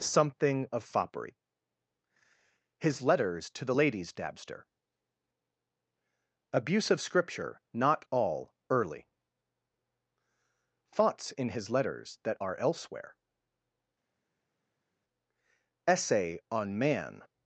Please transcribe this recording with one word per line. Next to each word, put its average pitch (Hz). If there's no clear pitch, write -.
Something 143
of 120
foppery. -
His 139
letters 110
to -
the 127
ladies 123
dabster. -
Abuse 147
of 160
Scripture -
not 135
all 87
early. 98
Thoughts -
in 123
his 104
letters 95
that 110
are 95
elsewhere. -
ESSAY 101
ON 104
MAN. 90